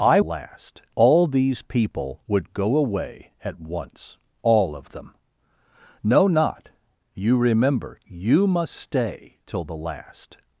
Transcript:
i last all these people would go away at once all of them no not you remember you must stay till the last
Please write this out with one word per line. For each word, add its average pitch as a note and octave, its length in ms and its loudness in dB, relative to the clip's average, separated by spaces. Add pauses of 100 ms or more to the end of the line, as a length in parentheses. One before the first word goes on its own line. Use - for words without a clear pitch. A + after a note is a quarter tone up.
i B2+ 200 4
last - 600 -10 (120)
all D#3 320 4
these C3 360 0
people D#2 640 -4
would G2+ 260 -2
go G#2 240 0
away G2 560 -4 (100)
at F2+ 160 -8
once E2 600 -10 (240)
all G#2 340 2
of C#2+ 140 -16
them - 240 -16 (880)
no C3+ 240 4
not D#3+ 440 -2 (440)
you A2 220 0
remember A#2+ 680 0
you A#2+ 440 0
must F3 260 -2
stay - 640 -6 (100)
till F2+ 160 -6
the E2 140 -8
last - 640 -12 (220)